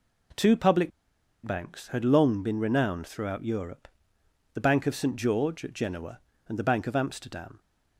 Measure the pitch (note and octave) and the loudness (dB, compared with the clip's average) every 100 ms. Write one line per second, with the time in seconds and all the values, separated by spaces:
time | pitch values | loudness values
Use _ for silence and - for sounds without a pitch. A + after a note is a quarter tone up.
0 | _ _ _ - G#3 A#3 F#3+ F3 F3 _ | _ _ _ 2 4 6 4 4 0 _
1 | _ _ _ _ A#2 F2+ E2+ - - B2 | _ _ _ _ -6 -6 -6 -16 -6 -2
2 | A#2+ D3 D3 G#2 G2+ A2 A2 C3 A2+ F2 | 4 6 6 2 -2 -2 2 2 0 -2
3 | E2 - G2+ F#2+ A2 A2 F2 - - _ | -8 -8 -6 -4 -4 -4 -6 -12 -20 _
4 | _ _ _ _ _ - C3+ C#3 C#3+ - | _ _ _ _ _ -2 2 2 0 -2
5 | C#3 A2+ A#2 G#2+ D3+ D#3+ - - G#2+ F2 | -4 0 0 2 0 -4 -12 -6 -6 -6
6 | E2 - _ _ - A2 A#2 A#2 A#2+ C3+ | -10 -16 _ _ -10 -4 0 0 0 -2
7 | C3+ - - F2 E2+ - _ _ _ | -2 -6 -14 -14 -14 -20 _ _ _